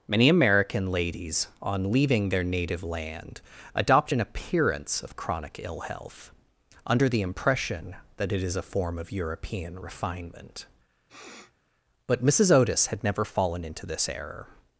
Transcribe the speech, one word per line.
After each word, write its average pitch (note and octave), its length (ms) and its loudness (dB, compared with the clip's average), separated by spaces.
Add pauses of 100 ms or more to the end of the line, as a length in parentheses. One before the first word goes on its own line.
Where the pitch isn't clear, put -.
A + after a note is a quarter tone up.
Many A2+ 220 6
American G2+ 640 4
ladies F2 560 -2 (140)
on G2 300 -2
leaving B2 380 4
their F#2 140 0
native F2+ 400 -2
land E2 580 -8 (340)
adopt C3+ 380 4
an C3 100 2
appearance G2 800 -2
of - 140 -14
chronic D#2 440 -6
ill E2+ 200 -8
health, - 500 -12 (560)
under B2 220 4
the A2+ 120 2
impression F#2 720 -2 (220)
that G2+ 160 -2
it F#2+ 100 0
is F2+ 120 -2
a F2+ 80 -2
form E2+ 340 -2
of E2 140 -8
European F2 680 -6
refinement, F2 880 -8 (1400)
but B2 160 0
Missus F3 280 6
Otis A#2+ 360 6
had - 160 -6
never G#2 220 0
fallen F2+ 380 -2
into D#2+ 220 -10
this E2 220 -4
error. - 400 -10 (320)